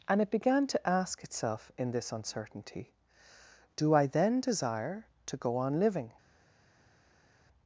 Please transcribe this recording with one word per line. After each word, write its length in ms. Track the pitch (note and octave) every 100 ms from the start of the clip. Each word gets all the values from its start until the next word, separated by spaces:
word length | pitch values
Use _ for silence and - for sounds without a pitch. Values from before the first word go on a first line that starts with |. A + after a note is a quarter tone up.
| -
And 140 | G3+
it 100 | G#3
began 360 | A3 B3+ C4+ C#4
to 200 | - -
ask 360 | F#3 F#3 -
itself 480 | - - A#2+ A2 - -
in 140 | B2+
this 200 | A#2+ -
uncertainty: 840 | A2+ G#2 A#2 G#2+ G#2+ - G2 - _ _ _ - - - - _
Do 180 | - D3+
I 140 | D3+ C#3+
then 340 | D3+ G3 B3+
desire 680 | B3+ G3+ B2 A2+ A#2+ G3+ - _ -
to 100 | C#3
go 200 | B2 B2
on 220 | C3 D3+
living? 320 | G#3+ F3+ A2+ - _ _ _ _ _ _ _ _ _ _ _ _ _ _